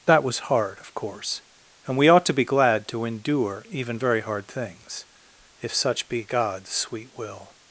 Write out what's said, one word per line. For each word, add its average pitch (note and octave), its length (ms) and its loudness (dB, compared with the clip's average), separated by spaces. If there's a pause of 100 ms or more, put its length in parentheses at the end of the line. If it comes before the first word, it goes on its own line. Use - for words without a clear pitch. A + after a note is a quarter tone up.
That D#3+ 180 6
was B2+ 160 -2
hard, G#2 400 0
of - 140 -20
course; - 480 -8 (440)
and C3 120 -2
we D3 120 8
ought F3 160 8
to D#3+ 80 0
be C3 120 2
glad A#2+ 440 2
to A2+ 160 -4
endure A2+ 640 -2
even A#2 300 -6
very A#2+ 220 2
hard G#2 260 -6
things, - 580 -10 (560)
if - 120 -6
such - 360 -2
be A#2+ 140 -4
God's G#2 480 -2
sweet A#2 440 -6
will. G2 400 -12 (160)